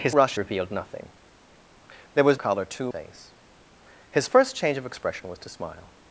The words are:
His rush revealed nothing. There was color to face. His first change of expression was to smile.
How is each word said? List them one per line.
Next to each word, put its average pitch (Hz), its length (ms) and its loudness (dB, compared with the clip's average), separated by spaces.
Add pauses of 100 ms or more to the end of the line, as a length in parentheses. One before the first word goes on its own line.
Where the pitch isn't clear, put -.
His - 140 0
rush 139 280 4
revealed 95 360 -4
nothing. - 380 -10 (1040)
There 143 100 6
was 139 160 4
color 101 260 0
to 123 280 -6
face. - 460 -12 (760)
His - 160 0
first 262 300 4
change 147 240 -2
of 127 80 -8
expression - 420 -6
was 90 120 -12
to - 80 -18
smile. 85 440 -12 (180)